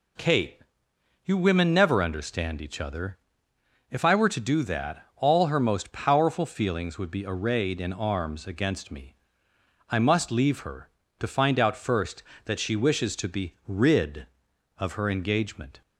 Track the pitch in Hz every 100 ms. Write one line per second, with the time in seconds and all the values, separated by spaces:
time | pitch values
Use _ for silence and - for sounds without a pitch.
0 | _ - 170 143 76 _ _ _ _ _
1 | _ _ - 190 180 185 175 170 196 113
2 | 85 78 - - 82 78 73 - 71 78
3 | 95 92 _ _ _ _ _ _ _ 131
4 | 165 196 220 - 113 156 110 76 73 76
5 | _ _ 135 170 170 147 117 101 - -
6 | - 143 160 165 165 - 101 85 85 80
7 | 90 98 95 92 110 120 95 92 90 95
8 | 107 95 80 78 95 82 98 95 - 73
9 | 67 _ _ _ _ _ _ _ _ 117
10 | 120 170 - 117 139 135 78 67 - _
11 | _ _ 107 - 135 127 110 - - 117
12 | 92 - - - - 104 - 107 139 143
13 | 110 - 95 95 90 _ - 98 135 135
14 | 76 76 - _ _ _ _ _ 95 -
15 | 104 98 90 107 107 - 110 - _